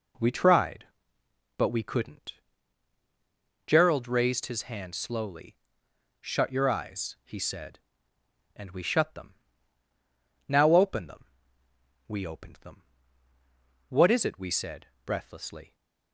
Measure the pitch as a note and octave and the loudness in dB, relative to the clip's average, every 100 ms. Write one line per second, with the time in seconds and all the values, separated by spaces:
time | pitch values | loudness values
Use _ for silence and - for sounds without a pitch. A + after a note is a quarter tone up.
0 | _ - A#2 - F3+ E3 F#2 - - _ | _ -2 -2 4 6 6 4 -8 -20 _
1 | _ _ _ _ _ - A2 A#2 - B2 | _ _ _ _ _ 0 2 2 -2 -4
2 | - - - _ _ _ _ _ _ _ | -4 -10 -18 _ _ _ _ _ _ _
3 | _ _ _ _ _ _ - D3+ F3 D3 | _ _ _ _ _ _ 4 6 6 2
4 | A#2+ B2 B2 B2+ - A#2 - A2 F#2 - | 0 0 0 -2 -6 -10 -8 -10 -10 -10
5 | - A#2 G#2+ E2 - _ _ _ _ _ | -6 -4 -6 -10 -16 _ _ _ _ _
6 | _ _ - - C3+ B2+ C3+ G2+ - F#2+ | _ _ -6 -2 0 2 0 0 -6 -10
7 | - - _ G2+ - F2+ D2 - _ _ | -12 -12 _ -6 -6 -6 -12 -18 _ _
8 | _ _ _ _ _ - G2 F#2 - E3 | _ _ _ _ _ -14 -10 -8 -2 -2
9 | D3+ - - _ _ _ _ _ _ _ | -2 -8 -18 _ _ _ _ _ _ _
10 | _ _ _ _ - C#3 D#3 E3+ G3 G#2+ | _ _ _ _ 0 4 6 6 4 -2
11 | D#2 - - _ _ _ _ _ _ _ | -8 -16 -20 _ _ _ _ _ _ _
12 | - G#2 F2+ D#2+ E2 E2+ F2 D2+ _ _ | -8 -6 -4 -8 -14 -18 -20 -20 _ _
13 | _ _ _ _ _ _ _ _ _ C3 | _ _ _ _ _ _ _ _ _ 4
14 | F3 A#3+ - - F2+ - F2 D2 - _ | 6 4 0 -4 -6 -6 -6 -12 -16 _
15 | - G2 - E2+ - D#2 D#2 _ _ _ | -6 -6 -6 -16 -14 -14 -16 _ _ _
16 | _ | _